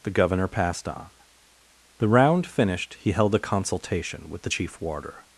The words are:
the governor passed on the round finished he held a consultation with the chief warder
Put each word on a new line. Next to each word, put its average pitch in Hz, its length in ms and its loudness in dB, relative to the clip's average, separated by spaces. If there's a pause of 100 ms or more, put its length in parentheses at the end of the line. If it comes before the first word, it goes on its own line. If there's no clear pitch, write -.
the 107 80 -4
governor 92 360 2
passed 87 400 -4
on - 220 -12 (880)
the 110 80 2
round 143 400 6
finished 95 520 -2
he 110 120 -2
held 107 240 2
a 104 40 2
consultation 87 920 -4
with 82 100 -12
the - 80 -8
chief - 340 -6
warder 80 440 -8 (120)